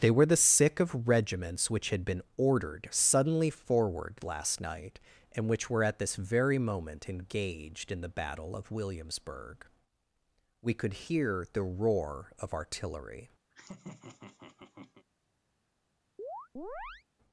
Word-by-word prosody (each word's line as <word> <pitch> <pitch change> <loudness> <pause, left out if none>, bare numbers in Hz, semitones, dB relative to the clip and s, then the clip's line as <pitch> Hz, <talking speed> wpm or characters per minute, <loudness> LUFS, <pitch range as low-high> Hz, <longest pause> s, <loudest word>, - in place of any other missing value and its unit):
They 115 - +7
were 140 +6 +7
the 170 +2 +5
sick 150 -1 +8
of 165 -10 -1
regiments 95 -7 +1
which 110 -3 -2
had 100 -4 -2
been 95 -1 -4
ordered 130 0 0
suddenly 160 +3 +5
forward 115 - -1
last - - -2
night, - - -10 0.3
and 110 -2 -4
which 115 -1 -1
were 115 -2 +2
at 105 0 -1
this 100 - -2
very 120 +8 +1
moment 90 - -5
engaged 90 -4 -7
in 95 -3 -6
the 90 - -9
battle - - -8
of - - -13
Williamsburg; 95 -6 -9 0.9
we 120 0 -2
could 105 -3 -6
hear 110 - -1
the 105 - -1
roar 95 -6 -2
of - - -9
artillery. - - -9
110 Hz, 120 wpm, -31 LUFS, 90-125 Hz, 0.9 s, sick